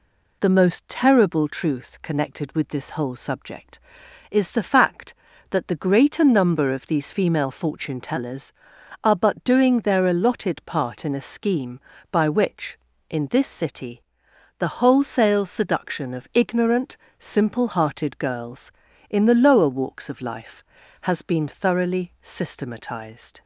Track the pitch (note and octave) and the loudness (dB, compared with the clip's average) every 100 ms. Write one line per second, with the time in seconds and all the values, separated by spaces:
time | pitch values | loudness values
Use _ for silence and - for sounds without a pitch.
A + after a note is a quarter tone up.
0 | _ _ _ _ F#3+ F#3 F3+ - _ - | _ _ _ _ 2 4 4 2 _ 0
1 | C4 C4+ F#3+ E3 D3+ - E3+ B2+ - - | 4 6 4 2 -2 -2 -4 -4 -10 -18
2 | - D3 D3 - C#3+ D#3 D3+ C#3+ - - | -6 -4 -4 -6 -6 -4 -4 -6 -6 -4
3 | C#3 B2 - C3 - - _ - _ - | -6 -4 -8 -8 -8 -16 _ -20 _ -20
4 | - - - G#3 G3 A#3 - C4 G3+ - | -20 -20 -2 -2 0 -4 2 2 2 -2
5 | - - _ _ _ F#3+ - E3+ F#3 G3+ | -20 -20 _ _ _ -4 -2 -4 2 4
6 | C#4+ - D4 A3 F3+ D#3 C#3 C3 - D3+ | 4 4 4 6 4 2 0 -2 -2 -4
7 | - - F3+ D#3+ C#3 - D#3+ - - B2+ | -2 -2 0 2 -2 -2 -6 -6 -8 -8
8 | - D#3 A#2+ C3+ - _ _ - - - | -6 -6 -6 -10 -12 _ _ -20 -20 -2
9 | A3 G3+ G#3+ - - B3+ C4 B3 G#3 F#3+ | 0 2 2 0 2 4 4 2 2 2
10 | F#3 F3 A3+ A#3+ F#3 E3 - E3 B2 - | 2 2 0 0 -4 -6 -4 -4 -4 -4
11 | D3+ C#3 - - G#3 F3 B2 B2 _ - | -6 -4 -6 -4 -2 -2 -4 -12 _ -20
12 | _ F3 D#3 D3+ G3+ - - - _ _ | _ 0 2 2 -2 -4 -16 -16 _ _
13 | _ D#3 C#3 B3+ C4+ - D#3+ - B2 A#2 | _ -6 0 0 0 -2 -4 -6 -12 -14
14 | _ _ _ _ _ _ F3 - B3 C4+ | _ _ _ _ _ _ -6 2 4 4
15 | C#4 - G#3 G#3 G3 - G3 D#3 - - | 2 2 2 2 -2 -4 -2 -4 -4 -10
16 | C3 B2+ - A#3+ A#3 A#3 A3+ A#3+ - - | -8 -8 -2 0 0 0 2 0 -2 -14
17 | _ _ - - G#3 B3 A#3+ F3+ D3+ - | _ _ -2 0 0 0 -2 0 -2 -2
18 | D3 - C#3 B2 A#2 A#2+ - _ _ _ | -6 -4 -6 -6 -10 -12 -16 _ _ _
19 | _ G#3 A3 A#3+ C#4+ B3+ D3+ C3 C3 - | _ 2 4 6 6 6 4 0 -6 -6
20 | - C#3 B2 A#2 - - _ _ - _ | -10 -8 -8 -10 -16 -20 _ _ -20 _
21 | - F3 - E3 D3 - F#3+ F3+ F3+ F#3 | -2 -2 0 -2 -2 -2 -2 0 -2 -4
22 | F3 _ - - E3 - B2 A2+ - A#2 | -6 _ -8 -6 -4 -6 -8 -10 -10 -10
23 | A2 A2 - - | -12 -14 -16 -16